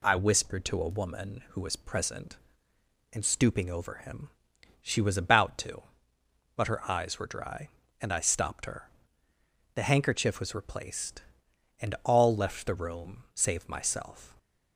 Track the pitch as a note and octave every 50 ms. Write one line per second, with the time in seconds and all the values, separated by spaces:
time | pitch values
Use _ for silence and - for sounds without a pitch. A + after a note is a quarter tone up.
0 | - G2+ F#2+ F#2 F#2+ G#2 G#2 - - - - F#2+ - - - F2+ E2 E2+ F#2 G#2+
1 | F#2+ F2+ G2+ G#2 G2 G2 G2+ A#2+ - - - G2 F2 F#2 - - _ - - F#2+
2 | - - - G1+ - - - - _ _ _ _ _ _ _ _ _ _ _ _
3 | _ _ - A2+ G2+ - - - C3 A#2 - G#2 F#2 F2 F2 E2+ F2 - - -
4 | - C3 B2+ - D3 - _ _ _ _ _ _ - - _ _ _ - - B2
5 | G#2 G#2 F#2 F#2+ F2+ - A#2+ A2 G2 - - - - E2+ - - - - _ _
6 | _ _ _ _ _ _ _ _ _ _ _ - A2 A2 A2 - - - F#2 F2
7 | E2 - - - - - - - - - - - D3+ - _ _ _ _ _ _
8 | - G#2+ F2 E2 - - - - - - - - - - - - - - _ _
9 | _ _ _ _ _ _ _ _ _ _ _ _ _ _ _ - G2 B2+ C#3+ C#3+
10 | C#3+ - A#2 - - A#2 - - F#2+ - - G#2 - - - - - - - -
11 | - - - - - - _ _ _ _ _ _ _ _ _ _ - G#2 - -
12 | - - A#2+ A#2+ A#2+ A#2 A#2 G2+ G2+ F#2+ - - - - F#2+ F#2 E2+ E2+ E2+ E2+
13 | E2+ F2 A2 A#2+ - _ _ - - - E2+ E2+ - - C#2+ C#2 - - - -
14 | - - - - - - - - _ _ _ _ _ _ _